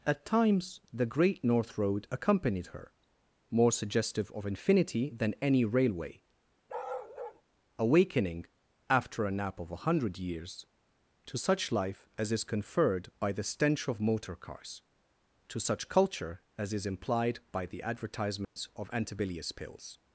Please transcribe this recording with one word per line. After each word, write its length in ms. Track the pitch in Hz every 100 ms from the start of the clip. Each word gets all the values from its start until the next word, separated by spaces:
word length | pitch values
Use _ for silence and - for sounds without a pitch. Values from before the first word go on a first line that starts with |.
At 220 | - 147
times 540 | - 220 226 196 - - _
the 140 | 117
Great 380 | 117 123 185 -
North 340 | 120 120 110 -
Road 300 | 101 101 -
accompanied 580 | - - 202 - 95 85
her, 240 | - - _ _ _ _ _ _
more 200 | 113 117
suggestive 600 | 113 107 113 - - 101
of 140 | 107 101
infinity 640 | 101 - 196 170 113 139
than 200 | 117 107 -
any 200 | 139 135
railway, 600 | 110 123 131 87 76 - _ _ _ _ _ 494 - 508 427 - 480 - _ _ _ -
awakening, 680 | 117 160 190 135 95 85 - _ _ _ _
after 380 | 131 - - 104
a 60 |
nap 280 | 98 98 -
of 100 | 85
a 120 | 87
hundred 360 | 156 170 113 90
years, 480 | 90 82 85 - - _ _ _ _ _ -
to 100 | 131
such 360 | - 190 -
life 360 | 110 95 95 _ -
as 140 | 107
is 120 | 110
conferred 680 | - 107 - - 143 92 - _
by 140 | 104
the 100 | 98
stench 440 | 101 - 151 147 -
of 120 | 107
motor 360 | 107 110 - 85
cars, 440 | - - - - _ _ _ _ _ _ -
to 100 | 113
such 300 | - 104 -
culture 500 | 185 190 - 82 85 _ -
as 160 | 101
is 140 | 104 98
implied 540 | 92 - 117 117 120 _
by 140 | 95 90
the 160 | 90
advertisements 880 | 117 113 107 - 104 101 98 - -
of 160 | - 104
antibilious 640 | 117 107 101 98 85 73
pills. 440 | - - - - - _